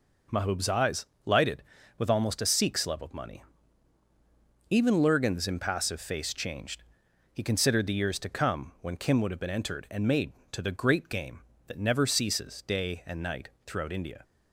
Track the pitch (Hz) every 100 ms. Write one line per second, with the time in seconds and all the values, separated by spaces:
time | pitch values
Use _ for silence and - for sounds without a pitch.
0 | _ _ _ 107 95 92 92 101 127 -
1 | - _ - 107 139 71 - - - _
2 | 117 110 110 - 104 - 208 - 90 76
3 | 69 78 58 50 - _ _ _ _ _
4 | _ _ _ _ _ _ _ 214 240 190
5 | 151 156 123 87 92 90 - 90 - 82
6 | - 85 - - 92 73 - - - _
7 | _ _ _ - 104 107 139 113 101 101
8 | 101 92 - - 147 80 69 _ 87 87
9 | - 131 104 87 90 101 104 73 - 104
10 | 104 147 80 - _ - 95 92 123 165
11 | - 98 67 60 - _ _ - 107 123
12 | 135 - 113 - - - - 98 90 87
13 | - 85 87 73 - _ - 95 78 92
14 | 80 - - _ _